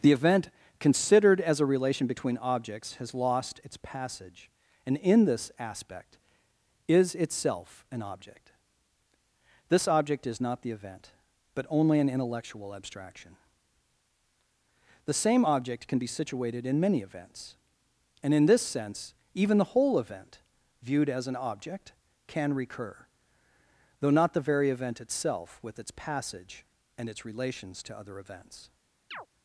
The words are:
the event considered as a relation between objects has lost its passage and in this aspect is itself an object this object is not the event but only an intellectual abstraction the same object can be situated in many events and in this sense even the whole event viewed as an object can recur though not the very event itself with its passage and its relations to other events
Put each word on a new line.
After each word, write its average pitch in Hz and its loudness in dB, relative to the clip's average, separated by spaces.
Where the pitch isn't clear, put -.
the 147 8
event 165 4
considered 196 6
as 160 0
a 151 2
relation 135 0
between 123 -2
objects 117 -6
has - -12
lost 127 -2
its - -18
passage - -14
and 135 0
in 208 6
this 120 -2
aspect - -12
is 175 4
itself 127 -4
an 120 -8
object 98 -14
this 180 4
object 151 2
is 117 -4
not 123 -4
the 120 -6
event 98 -14
but 131 -6
only 156 4
an 139 2
intellectual 117 -6
abstraction 92 -16
the 147 -2
same - 4
object 127 0
can 135 0
be 123 -2
situated 123 -6
in 135 2
many 185 2
events 92 -18
and 143 2
in 151 6
this 220 6
sense - -10
even 208 2
the 202 2
whole 254 2
event - -10
viewed 143 0
as 127 -6
an 131 -6
object 123 -10
can 147 -2
recur 123 -8
though 143 2
not 160 4
the 160 0
very 143 0
event 123 -4
itself 117 -6
with 110 -12
its 113 -14
passage - -10
and 117 -8
its 107 -12
relations 113 -10
to 110 -14
other 101 -16
events - -20